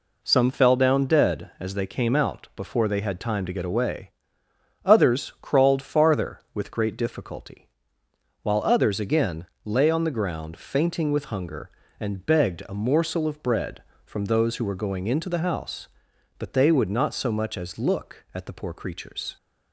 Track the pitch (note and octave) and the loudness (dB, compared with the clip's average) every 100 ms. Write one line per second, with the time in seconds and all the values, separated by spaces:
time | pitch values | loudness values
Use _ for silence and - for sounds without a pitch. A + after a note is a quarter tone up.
0 | _ _ - C3 B2 - B2+ B2+ C3 C#3 | _ _ 0 2 2 4 4 4 4 2
1 | C3+ D#3 G#2+ D#2 - _ F#2+ G2 G2 - | 2 4 4 0 -8 _ -6 -4 -4 -2
2 | A#2 C#3 A2+ B1+ - - G2 B2 G#2+ G2+ | 0 2 0 -4 -16 -12 -4 0 0 0
3 | G#2 F#2 A#2 G#2+ F#2 F2+ F2+ G#2+ A#2+ D#2 | -2 -4 -4 -2 -2 -4 -4 -2 -2 -4
4 | G2+ _ _ _ _ _ _ _ F3+ G#3 | -12 _ _ _ _ _ _ _ 6 6
5 | C#3+ B2 - - - C3+ C3+ C#3 - D#3 | 8 2 -4 -16 0 4 4 2 0 2
6 | D#3+ C3+ F2+ - _ G#2 G2+ - A2 A2+ | 4 2 -2 -6 _ -6 -4 -2 -2 0
7 | A#2+ - - - - - _ _ _ _ | -4 -4 -10 -12 -12 -20 _ _ _ _
8 | _ _ _ _ G#2+ G#2 E3+ A#3 B2 G2+ | _ _ _ _ -2 0 2 4 2 0
9 | G2+ D#3 G#2+ D#2+ F2 _ G#2+ A2+ D3+ E3 | 0 0 0 -4 -10 _ -4 2 2 2
10 | D#3+ A#2+ G2 D#2+ D#2+ - - C#3 E3+ - | -2 -2 -4 -4 -8 -12 -4 -2 0 0
11 | D3+ D3 - G2+ F2+ D2+ - _ _ _ | -2 -2 -2 -6 -6 -8 -12 _ _ _
12 | G#2 F#2+ - D#3+ A2 F2 - G2+ A2+ D3+ | -6 -4 0 2 2 -2 -8 -4 2 2
13 | E3 E3+ D#3 D3 B2 G#2+ C2 - _ _ | 0 -2 -2 -2 -2 0 -2 -10 _ _
14 | _ G#2 G2+ A2+ A2+ - G#2 F#2+ G#2 F#2+ | _ -6 0 2 2 0 -4 -2 -2 -2
15 | F#2+ C#3+ E3+ E3+ F3 G#2 - - - _ | -2 -2 -2 -2 -2 -4 -6 -12 -16 _
16 | _ _ _ _ G#2+ C3 D3 D#3 G2 G#2+ | _ _ _ _ -2 2 4 4 2 0
17 | C#3 - B2 G#2+ A2 - F2+ - C3 F#3+ | -2 -2 -2 -2 -4 -6 -8 -4 -2 -2
18 | - - _ F#2 - F#2 F2+ - F#2+ E2+ | -6 -20 _ -10 -10 -8 -8 -8 -10 -10
19 | - - - - _ _ _ | -10 -10 -10 -14 _ _ _